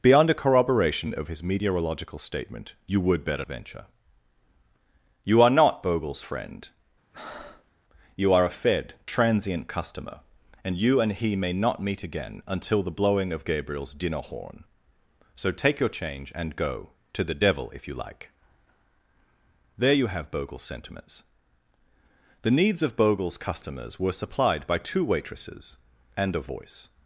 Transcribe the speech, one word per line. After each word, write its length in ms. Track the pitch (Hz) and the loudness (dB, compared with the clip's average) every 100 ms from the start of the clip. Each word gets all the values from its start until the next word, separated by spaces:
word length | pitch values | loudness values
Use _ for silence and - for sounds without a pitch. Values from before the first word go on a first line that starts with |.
Beyond 300 | 127 147 160 | 8 8 6
a 40 | |
corroboration 760 | 151 139 127 127 123 82 - 117 | 4 4 4 4 2 2 0 -4
of 140 | - 78 | -6 -6
his 160 | 80 | -6
meteorological 720 | 87 98 101 90 82 78 - 78 | -2 0 0 0 0 -4 -8 -10
statement 560 | - 73 57 55 53 - - | -8 -8 -8 -14 -16 -20 -2
you 120 | 98 | 0
would 240 | 90 85 | 2 0
better 220 | 78 69 67 | 0 -6 -6
venture. 400 | 64 - - - _ _ _ _ _ _ _ _ _ _ _ _ _ | -10 -12 -18 -18 _ _ _ _ _ _ _ _ _ _ _ _ _
You 160 | - 113 | 4 8
are 100 | 120 | 8
not 320 | 143 147 - | 8 4 4
Bogle's 380 | 92 85 73 69 | -2 0 -2 -8
friend; 480 | - 69 50 - - _ _ _ _ - - - - - _ _ _ - _ - | -8 -8 -8 -14 -18 _ _ _ _ -18 -16 -14 -16 -20 _ _ _ -20 _ 0
you 180 | 98 | 6
are 100 | 90 | 6
a 60 | 90 | 6
fed, 420 | - 123 90 - - - | 2 0 0 -2 -14 -6
transient 600 | - 117 107 98 85 - | 2 4 4 0 -6 -4
customer, 540 | - - - 71 - _ _ _ - | -6 -6 -10 -12 -14 _ _ _ -10
and 140 | 95 87 | -6 0
you 240 | 113 131 | 4 4
and 120 | 110 | 2
he 240 | 101 110 98 | 0 -2 0
may 180 | 90 | -2
not 280 | 90 113 - | 0 0 0
meet 200 | 98 98 | -4 -4
again 400 | 87 80 57 52 - | -6 -8 -10 -12 -6
until 360 | 92 - 107 | -6 0 0
the 160 | 90 80 | 0 0
blowing 340 | 101 101 92 | 2 2 0
of 140 | 80 - | -4 -2
Gabriel's 480 | 78 71 73 69 | -4 -4 -8 -8
dinner 260 | 73 85 78 | -4 -4 -4
horn. 440 | - 58 50 50 - _ _ _ _ _ _ | -8 -12 -12 -16 -20 _ _ _ _ _ _
So 180 | - 95 | -4 -4
take 280 | 87 139 147 | 0 0 2
your 140 | 123 | -2
change 380 | - 80 69 69 | -2 -8 -8 -10
and 200 | - 82 | -6 -6
go, 360 | - 78 57 50 _ _ | -2 -4 -4 -12 _ _
to 100 | - | -6
the 160 | 82 76 | -4 2
devil 320 | 101 73 58 | 2 2 -6
if 140 | 67 - | -10 -12
you 80 | |
like. 360 | 64 - - - _ _ _ _ _ _ _ _ _ _ _ _ _ _ - | -10 -10 -14 -20 _ _ _ _ _ _ _ _ _ _ _ _ _ _ 0
There 160 | 123 | 2
you 140 | 143 117 | 4 2
have 240 | 92 73 | -4 -6
Bogle's 320 | 73 69 - | -6 -6 -10
sentiments. 580 | - 64 - - - - _ _ _ _ _ _ _ _ _ _ _ _ | -10 -12 -12 -18 -14 -16 _ _ _ _ _ _ _ _ _ _ _ _
The 80 | 110 | 2
needs 320 | 135 208 175 | 4 4 2
of 140 | 147 - | -2 4
Bogle's 400 | 107 101 90 - | 2 4 -2 -4
customers 640 | - 95 - 67 58 - | -6 -6 -8 -10 -12 -2
were 200 | 92 - | -2 0
supplied 460 | - - 123 78 - | -4 2 2 2 0
by 120 | 87 | -2
two 260 | - 190 | 0 -2
waitresses 720 | 147 82 - - - - - - _ _ _ - | 2 0 0 -8 -8 -10 -16 -18 _ _ _ -4
and 180 | 98 | -2
a 60 | 82 | -2
Voice. 480 | 71 60 - - - _ | -6 -10 -10 -18 -18 _